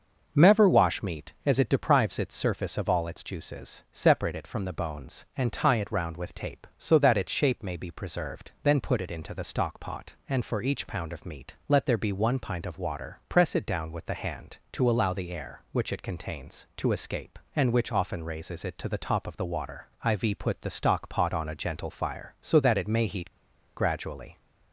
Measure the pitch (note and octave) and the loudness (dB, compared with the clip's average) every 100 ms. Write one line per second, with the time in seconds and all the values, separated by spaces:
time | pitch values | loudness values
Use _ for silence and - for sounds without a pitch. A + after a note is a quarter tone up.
0 | _ _ _ C#3+ F3+ G#3+ G3+ A#2 F2+ - | _ _ _ 8 8 10 8 8 6 2
1 | G2 D#2+ - - - B2+ B2 C3+ - C#3 | -4 -4 -8 -4 2 2 4 2 4 4
2 | A2 - G2 - B2 - F#2+ - G2+ F2 | 4 -2 -4 0 0 0 -2 -2 0 0
3 | E2 - - F2+ - - - - _ - | 0 -8 -8 -8 -8 -10 -8 -8 _ 2
4 | E3 C#3+ F2 D#2+ - A#2 F#2 E2+ E2 D2+ | 4 4 2 -4 -6 -4 -4 -2 -4 -4
5 | C2 - - - A#2+ - D3+ A#2+ G2+ F#2+ | -8 -12 -10 -4 -2 0 0 0 0 -2
6 | E2 E2 F2 - - - - _ - D#3 | -2 -6 -8 -6 -8 -10 -20 _ 4 6
7 | C3 G#2+ F2+ - C#3+ C#3+ G2 F2 E2+ - | 6 4 0 0 0 0 -4 -6 -8 -8
8 | F#2+ - D2+ - - _ C#3+ D3 - A#2 | -6 -4 -6 -8 -16 _ 2 2 2 -2
9 | F#2 E2 - F#2 F2 - E2+ - - E2 | -2 -6 -6 -6 -4 -2 -2 -4 -8 -8
10 | - - - C3+ - A2 A#2 C3 - F#2+ | -12 -20 -4 -4 -2 -2 -2 -4 -4 -6
11 | E2 E2 E2+ D2 - - - C#3 - A2+ | -6 -8 -10 -10 -14 -20 2 2 4 0
12 | G#2+ F#2+ A2 B2+ - F2+ E2+ E2+ F2 D2 | 0 0 0 0 -4 -6 -6 -6 -6 -6
13 | C2 - _ F3 F3 - G2+ F2 D#2+ E2 | -10 -14 _ 4 4 2 -2 -4 -4 -8
14 | - F2 F#2 C#2+ - - _ - B2 A#2 | -6 -6 -6 -8 -14 -20 _ 0 2 4
15 | G2 F#2 F2 F2 A#1+ - _ B2+ - G2 | 2 0 -6 -8 -10 -14 _ -4 -2 -4
16 | - F2 - D#2 D2+ - - - B2+ F#2 | -6 -6 -6 -8 -8 -10 -10 -4 0 0
17 | - D#2+ - - _ - B2+ A#2+ - A2 | -2 -4 -8 -18 _ 0 4 2 2 0
18 | F2+ F2+ E2 D#2+ - E2+ F#2 - G#2 G#2 | 0 -4 -4 -6 -4 -4 -6 -6 -4 -4
19 | - G#2 - - F2+ E2+ C#2 C#2 - _ | 0 -2 -2 -4 -4 -2 -6 -10 -16 _
20 | A#2 G#2 A2 G2 A#2 - F#2+ - B2+ F#2 | -2 0 0 0 -2 -2 -2 0 2 0
21 | - - F2 F2 D#2 D#2 F2 D#2+ D#2 - | -2 0 0 0 -4 -4 -4 -4 -8 -4
22 | D2 - - _ - D#3 A#2+ G2+ F#2 A2+ | -4 -4 -14 _ 2 4 6 2 2 0
23 | A2+ G2 - _ _ _ _ - F#2+ D#2+ | 0 -2 -8 _ _ _ _ 0 0 0
24 | E2 C#2+ A1+ - _ _ _ | -4 -8 -12 -18 _ _ _